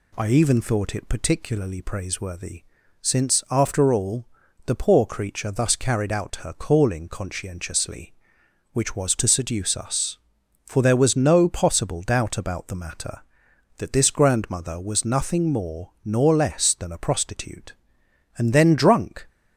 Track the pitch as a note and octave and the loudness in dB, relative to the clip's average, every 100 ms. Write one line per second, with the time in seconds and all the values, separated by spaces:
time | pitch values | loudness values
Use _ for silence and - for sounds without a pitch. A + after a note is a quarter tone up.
0 | _ - G#2+ C3+ D#3 A#2+ - A2 G2 A2 | _ -6 2 4 6 2 2 -2 -2 -8
1 | - A#2 - D#3+ - G#2+ F#2+ F#2+ - G2+ | -4 -2 0 -2 -2 -6 -6 -8 -8 -8
2 | F#2 - F#2+ F2 F#2+ F2 _ _ _ _ | -8 -8 -8 -10 -12 -14 _ _ _ _
3 | - C3 C3 - - C3 C#3 - C#3 A#2 | -2 -2 0 -2 0 0 2 4 2 2
4 | F#2+ A#2+ - _ _ _ - A#2+ - F3 | -2 -8 -10 _ _ _ -6 -2 4 4
5 | A2 - G2+ - G#2 G2 A2+ - C3 A2 | 4 -4 -6 -6 -8 -4 -2 0 0 -2
6 | G#2 G#2 F2+ - E2+ - - D3+ C3+ D#2+ | -2 -4 -6 -10 -12 -12 2 4 4 0
7 | E2+ - F#2 - F#2+ F2 - F2+ - - | -10 -10 -10 -10 -12 -10 -6 -4 -4 -8
8 | - _ _ _ _ _ _ A#2+ A2 - | -16 _ _ _ _ _ _ -4 -4 -6
9 | F#2 - A2 - B2+ A2+ F#2 F#2 - - | -4 0 2 2 0 -4 -4 -6 -6 -6
10 | - - _ _ _ _ - C#3 B2+ B2+ | -6 -8 _ _ _ _ -2 2 4 4
11 | C3 C3+ C3+ F3 F3 - F3+ - G2 E2+ | 4 4 4 6 4 2 0 0 -4 -6
12 | F#2+ B2 A2 - F#2 F2 - F#2 E2 - | -2 0 0 -4 -6 -8 -8 -10 -10 -12
13 | - - _ _ _ _ _ - G#2 C3 | -12 -14 _ _ _ _ _ -10 -2 2
14 | C3+ - C#3 A#2+ G2+ F2+ E2+ E2+ F#2+ G#2+ | 2 4 4 4 -2 -8 -8 -8 -6 -4
15 | A2 C3+ - F3 E3 C3 F2 D#2+ F#2 _ | -2 -2 -2 0 0 0 -4 -8 -12 _
16 | G#2 A2 D3 D#3 D3 - - - F2 E2+ | -4 2 4 4 0 0 -2 -2 -8 -6
17 | - - - - - - - - _ _ | -4 -2 -4 -8 -12 -14 -18 -20 _ _
18 | _ _ _ - A#2 C3+ E3 D3+ D#3+ A3 | _ _ _ -2 4 6 6 6 6 4
19 | - - - _ _ | 0 -12 -20 _ _